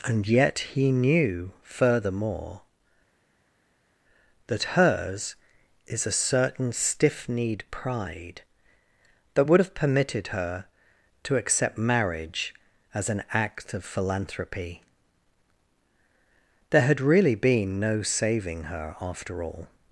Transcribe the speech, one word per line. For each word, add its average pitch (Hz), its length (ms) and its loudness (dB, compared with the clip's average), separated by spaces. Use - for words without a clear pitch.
And 107 240 0
yet 127 320 4
he 135 180 2
knew, 127 600 2
furthermore, 101 1000 -2
that 107 160 -2
hers 98 720 0
is - 200 -6
a 107 60 -2
certain 127 600 0
stiff - 560 0
kneed 117 420 -4
pride 87 720 -8
that 143 140 4
would 170 140 8
have 185 160 2
permitted 135 540 0
her 90 380 -6
to 139 120 -2
accept - 420 -2
marriage 98 760 -2
as 104 160 -4
an 101 220 -2
act - 420 -4
of 95 100 -8
philanthropy. 95 1000 -6
There 151 120 6
had 131 180 4
really 147 360 6
been 101 440 2
no 107 220 0
saving 95 600 -2
her, 78 360 -8
after 90 440 -8
all. 82 240 -10